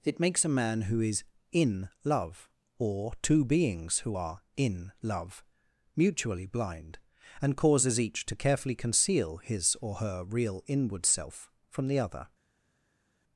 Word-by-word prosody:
It 150 - -2
makes 175 +1 +5
a 165 - -1
man 115 -5 +1
who 115 +3 -1
is 105 -3 0 0.3
"in 110 - +1 0.2
love," 110 - -2 0.3
or 105 0 -3
two 155 -1 +5
beings 105 - +2
who 115 -3 -5
are 90 -1 -6
in 100 -9 -2
love, 100 -4 -6 0.5
mutually 130 - +1
blind, 90 -6 -7 0.4
and 140 -1 +1
causes 130 -6 +5
each 115 -4 -2
to - - -5
carefully 135 -2 +1
conceal 115 - +3
his 100 -5 +2
or 105 -3 -6
her 100 -5 -5
real 110 -1 -3
inward 125 -10 -2
self - - +2 0.2
from 135 - -4
the 140 0 +1
other. 115 -9 -5
115 Hz, 145 wpm, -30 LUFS, 95-140 Hz, 0.5 s, makes